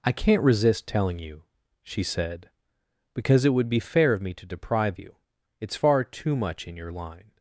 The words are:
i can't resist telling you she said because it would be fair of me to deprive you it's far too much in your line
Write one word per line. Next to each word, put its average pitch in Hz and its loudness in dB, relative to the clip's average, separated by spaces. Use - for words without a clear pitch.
i 123 0
can't 214 2
resist 113 4
telling 92 -2
you 78 -14
she - -6
said 85 -6
because 131 4
it 139 4
would 123 2
be 120 2
fair 151 2
of 98 -2
me 92 -6
to - -16
deprive 98 -4
you - -20
it's - -10
far 143 2
too - -4
much 95 -4
in 85 -12
your 82 -10
line 87 -12